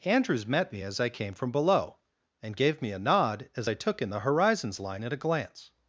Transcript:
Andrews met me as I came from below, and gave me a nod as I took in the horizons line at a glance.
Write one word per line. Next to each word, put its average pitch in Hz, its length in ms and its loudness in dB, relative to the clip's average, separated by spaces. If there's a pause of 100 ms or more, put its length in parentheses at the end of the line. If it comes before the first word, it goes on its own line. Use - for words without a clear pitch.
Andrews 180 440 2
met 156 240 0
me 98 120 -8
as 98 180 -6
I 123 100 2
came 101 240 -6
from 123 180 -4
below, 147 460 2 (440)
and 110 140 -8
gave 139 260 2
me 107 100 -2
a 95 80 -6
nod 123 560 2
as 113 120 -2
I 113 80 2
took - 280 -4
in 104 100 -2
the 101 120 -4
horizons 147 580 2
line 98 240 -6
at 123 100 -6
a 143 40 -6
glance. 156 540 -4 (180)